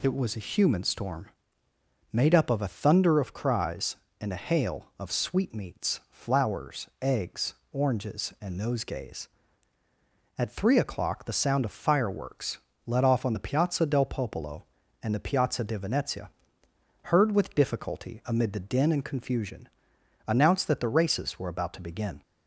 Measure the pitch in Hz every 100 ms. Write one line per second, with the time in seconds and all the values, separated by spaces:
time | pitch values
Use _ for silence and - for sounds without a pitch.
0 | 139 135 117 113 - - 196 92 - -
1 | 98 82 95 _ _ _ _ _ _ _
2 | _ 113 147 165 - 110 101 - 147 180
3 | 180 151 135 - 143 113 82 85 - -
4 | _ _ 107 92 - 165 104 73 - -
5 | 95 - - 185 190 110 92 - - -
6 | _ _ - 135 120 92 67 - - _
7 | 135 123 92 - - - _ 139 143 113
8 | 104 - - - 101 90 110 120 - 69
9 | 67 - - _ _ _ _ _ _ _
10 | _ _ _ - 117 - 214 262 - -
11 | 85 95 - - 139 139 110 - - 147
12 | 110 92 65 - - - _ _ - 120
13 | 131 127 127 110 - 143 175 - 156 143
14 | 135 - 123 87 76 73 - _ _ _
15 | 113 104 - 135 127 - 107 107 98 135
16 | - - 101 _ _ _ _ _ _ _
17 | - 175 214 202 190 - 139 113 - 85
18 | 92 82 - 117 113 98 95 127 151 147
19 | 139 135 - 120 98 80 - _ _ _
20 | _ _ - 117 151 185 - 156 117 139
21 | 170 - - - 92 87 87 - 85 92
22 | 104 71 _ _